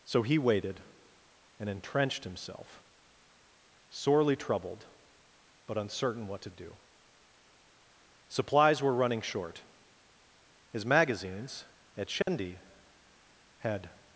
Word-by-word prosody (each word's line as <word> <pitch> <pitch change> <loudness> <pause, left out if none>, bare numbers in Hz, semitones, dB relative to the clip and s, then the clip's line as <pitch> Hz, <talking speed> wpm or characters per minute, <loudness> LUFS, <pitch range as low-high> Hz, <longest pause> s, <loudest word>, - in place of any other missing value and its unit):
So 120 - +2
he 150 +7 +4
waited 95 -8 +1 0.8
and 105 - -5
entrenched 135 +7 -1
himself, 90 0 -12 1.1
sorely 145 0 +4
troubled, 145 - -4 0.8
but 110 - -6
uncertain 110 +2 -3
what 100 0 -9
to - - -10
do. - - -17 1.5
Supplies 150 +1 +5
were 135 -2 +3
running 120 -2 +2
short. - - -6 1.1
His 115 -2 -6
magazines 120 - +2 0.3
at - - -6
Shendi 95 -1 -2 1.0
had - - -5
120 Hz, 95 wpm, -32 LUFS, 100-140 Hz, 1.5 s, Supplies